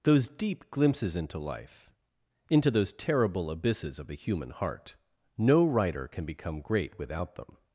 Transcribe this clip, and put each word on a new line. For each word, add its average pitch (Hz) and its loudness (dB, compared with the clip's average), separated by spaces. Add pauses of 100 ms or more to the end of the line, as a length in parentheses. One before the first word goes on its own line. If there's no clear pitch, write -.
Those 143 6
deep - -6
glimpses 135 2
into 80 -4
life 69 -10 (600)
into 151 4
those 107 2
terrible 98 0
abysses 80 -4
of 76 -12
the 76 -10
human 73 -4
heart - -8 (420)
no 139 6
writer 92 0
can - -8
become 76 -8
great 101 -4
without 78 -8
them." - -16 (180)